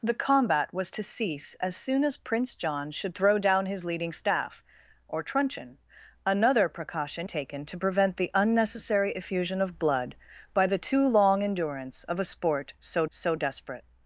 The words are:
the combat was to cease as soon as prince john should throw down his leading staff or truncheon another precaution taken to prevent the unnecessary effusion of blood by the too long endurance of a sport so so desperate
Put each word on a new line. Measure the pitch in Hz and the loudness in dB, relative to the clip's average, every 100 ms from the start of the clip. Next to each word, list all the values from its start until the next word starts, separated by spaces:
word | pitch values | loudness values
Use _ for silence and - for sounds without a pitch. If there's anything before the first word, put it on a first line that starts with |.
the | 220 233 | -2 -2
combat | - 277 233 151 - | 2 2 4 0 0
was | 180 185 - | -4 -4 -2
to | |
cease | - - 208 147 - - | -2 -2 -2 -2 -4 -2
as | 185 185 | -2 0
soon | - 269 | 2 2
as | 294 - | 2 -2
prince | - 226 254 | -4 -2 -2
john | - 165 147 147 | -4 -4 -2 -4
should | 151 190 | -6 -6
throw | 170 196 208 | 2 4 4
down | 196 190 190 | 4 2 0
his | 196 | -4
leading | 175 170 170 | -4 -4 -4
staff | - 202 165 120 - _ - _ - - | -2 0 0 -2 -10 _ -20 _ -20 -8
or | 156 | -6
truncheon | 160 269 277 - 123 127 _ - - _ | -2 -2 -2 -4 -12 -18 _ -20 -20 _
another | 190 196 226 254 175 | -2 4 4 4 2
precaution | - 160 165 147 - | 0 -6 -4 -4 -4
taken | 185 160 135 143 147 | -4 -4 -6 -8 -8
to | 175 | -2
prevent | 190 185 196 185 | 0 4 2 2
the | 180 | 0
unnecessary | 196 214 226 214 226 - 208 202 | 2 4 2 2 0 0 2 0
effusion | 190 - 185 180 190 | -4 -4 -2 -2 -2
of | 190 175 | -2 0
blood | 156 135 123 - - - - | 0 0 -2 -10 -20 -20 -4
by | - | 0
the | 185 190 | 2 0
too | - 269 277 | 0 2 4
long | 220 196 196 | 6 6 4
endurance | 202 185 160 139 131 - | 0 -2 -2 -4 -8 -10
of | - 175 | -4 -2
a | |
sport | 185 - 170 143 - - | -2 0 0 0 -4 -8
so | - 175 160 | -4 -2 -2
so | - 175 | -2 -2
desperate | 160 143 - - 123 _ _ | -2 -2 -4 -10 -14 _ _